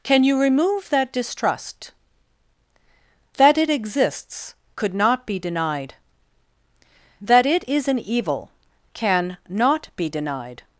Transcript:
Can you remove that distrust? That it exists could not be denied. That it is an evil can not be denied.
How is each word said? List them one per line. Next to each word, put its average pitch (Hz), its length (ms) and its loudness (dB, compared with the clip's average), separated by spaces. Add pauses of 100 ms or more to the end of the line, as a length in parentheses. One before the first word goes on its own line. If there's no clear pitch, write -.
Can 269 200 4
you 269 160 2
remove 311 500 2
that 269 240 0
distrust? - 760 -6 (1500)
That 294 200 6
it 311 140 0
exists 220 840 -4 (200)
could 190 180 -4
not 226 320 0
be 196 140 -6
denied. 160 560 -4 (1200)
That 240 260 4
it 320 200 2
is 277 220 0
an 269 100 0
evil 185 540 -4 (400)
can 180 460 0 (100)
not 247 480 0
be 165 140 -2
denied. 139 520 -6 (180)